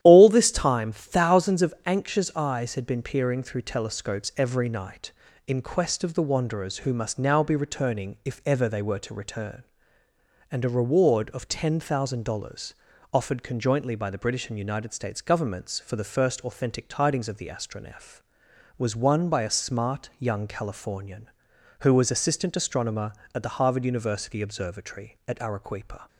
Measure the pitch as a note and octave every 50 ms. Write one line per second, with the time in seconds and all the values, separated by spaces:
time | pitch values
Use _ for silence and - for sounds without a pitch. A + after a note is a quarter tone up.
0 | _ F3 E3+ F#3 G3+ A3 G3+ A#3+ A3 - - - - C#3+ B2+ A#2 A2 A2 G#2+ -
1 | - - - F3+ E3+ E3 F#3 F#3 E3+ G3+ F#3+ E3 F3+ D#3 - _ _ F3 F#3 G3
2 | F#3+ - - G#3 F3+ - - D#3+ D3+ C#3+ B2+ A#2+ A#2+ A#2+ - C#3 A#2+ - B2+ A#2+
3 | A#2+ - - C3+ B2+ B2 B2 C3 C3 - - B2+ - - - B2+ A2 G#2+ - -
4 | - A#2+ G2+ G2+ - - _ - C3+ A#2+ B2 B2+ B2 A#2+ A2+ G#2 F#2+ F#2+ - -
5 | - - _ _ - - _ _ _ - C3+ C3 - - - - F3 - - -
6 | - E3+ E3 F3 D#3+ C#3 C#3 C3 B2 A2+ A2 G#2 F#2+ F#2+ - - - C#3 B2 A#2
7 | A2 A2 - - B2+ C#3 C#3+ D#3 D3+ D3+ D#3 C#3+ C#3+ - - - C#3 B2+ A2+ G#2
8 | F#2+ G2 G#2 _ _ C#3 - - _ D3 C#3 B2+ B2+ A2 A2 G#2 G#2 G#2 G2+ F#2+
9 | - - A2 G#2 G2+ - - A2+ G#2+ G2+ - C3 - _ _ _ _ _ _ _
10 | _ _ _ _ _ _ _ _ _ _ - B2+ A#2 B2 A#2+ B2 A#2+ A#2+ C#3+ F#3
11 | F#3 D3+ A#2 G#2+ A2 - - B2+ - _ - - - D#3+ D#3+ E3 - - D3+ C3+
12 | C#3 C3 C3 A#2+ G#2+ B2 A2 G#2 - - - - - - - _ _ _ _ _
13 | - _ - C3 - - C#3 A#2+ - - B2+ A#2+ - C3 C3+ D3 - B2+ A#2 G#2+
14 | A2 G2 G2 F#2+ - A#2+ B2 B2 - - A2+ G#2 G2 G#2 G#2 G#2+ A2 A2 - -
15 | - G2+ - - - - E3+ E3+ D#3+ A2+ F#2 F2+ - - - - - - B2 G#2+
16 | G2+ - - C3+ C3 B2+ - - - B2 - - C3 A#2 - - - _ - -
17 | C#3+ D3 C#3 B2+ G#2+ A2+ G2+ - F2 D#2 E2 - - - - - - - - -
18 | - - - - _ _ _ _ _ _ _ _ - _ _ - C3 A#2 G#2 A2+
19 | A#2+ C#3 D3 D#3+ F3 F3 D#3+ C3 A2 - - - - - C3 A#2 A#2 B2 C3+ D#3
20 | - - _ _ C3 A#2+ A2 G2+ G#2+ G#2 - - A2 G2+ F#2+ - - A2 G2 G2
21 | G2 G2 F#2 G#2 A2+ _ _ _ _ _ _ _ _ - _ _ - C#3 C3 B2+
22 | B2 - B2 - - E3+ D#3 - - F3 - F3+ - - - C3 A#2 A2+ G#2+ G#2+
23 | G#2+ G#2 G#2 - - - - B2 - - - - C3+ C3 B2+ C3 B2 B2+ B2 A#2+
24 | A2 A2 G#2 G2 - - - G#2 G#2 G2+ - - G2 F2 F2+ G2 - - - G2+
25 | G2+ A2 _ _ _ - A#2+ - A#2+ A2 G#2 G2 - - G#2 F#2+ - - - -
26 | - _ _